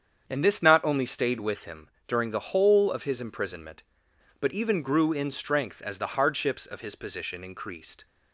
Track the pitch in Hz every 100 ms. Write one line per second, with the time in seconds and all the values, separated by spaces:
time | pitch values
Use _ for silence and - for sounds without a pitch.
0 | _ _ _ 131 156 - 160 160 160 143
1 | 123 - 123 120 107 104 - 78 78 _
2 | - 120 117 104 - 190 202 208 202 123
3 | 143 120 117 - 98 87 80 80 _ _
4 | _ _ _ _ 139 202 226 190 131 151
5 | 156 147 143 135 - 147 113 - 104 95
6 | 101 - 143 143 131 127 - 104 110 -
7 | 107 92 - 90 92 92 107 85 - -
8 | - _ _